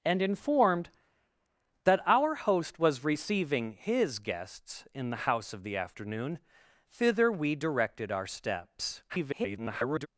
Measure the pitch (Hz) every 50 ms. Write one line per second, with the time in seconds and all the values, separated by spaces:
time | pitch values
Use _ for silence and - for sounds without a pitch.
0 | _ 165 180 185 190 190 202 - - 285 294 285 233 190 180 175 170 - _ _
1 | _ _ _ _ _ _ _ _ _ _ _ _ _ _ _ _ _ 190 190 180
2 | - 175 214 254 294 311 311 - - 214 190 175 160 - - - 165 160 143 123
3 | 131 151 151 147 - - 214 196 175 139 143 123 113 113 107 - - 202 233 262
4 | 226 147 117 104 104 110 90 85 92 - - - _ - - - - - _ 135
5 | 127 120 120 110 - 139 123 113 101 - - 101 92 107 101 95 90 87 _ -
6 | 104 104 110 110 120 143 170 - _ _ _ - _ _ _ _ _ _ _ -
7 | 240 240 220 214 233 233 214 165 151 147 151 143 156 165 147 123 113 107 _ -
8 | 113 98 101 95 95 98 - - - 113 98 87 87 _ _ - - - - -
9 | _ _ - 185 151 135 143 - 233 190 202 190 - 226 101 - - 254 302 156
10 | 151 - _